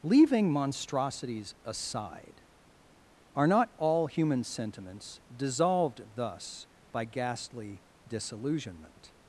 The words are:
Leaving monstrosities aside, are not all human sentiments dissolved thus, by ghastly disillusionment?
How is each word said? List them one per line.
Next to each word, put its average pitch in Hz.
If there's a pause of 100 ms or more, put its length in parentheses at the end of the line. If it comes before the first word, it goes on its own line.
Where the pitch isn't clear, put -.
Leaving 220
monstrosities 135 (100)
aside, - (920)
are 143
not 214
all 160
human 147
sentiments 101 (140)
dissolved 139 (140)
thus, 110 (240)
by 113
ghastly 117 (260)
disillusionment? 110 (160)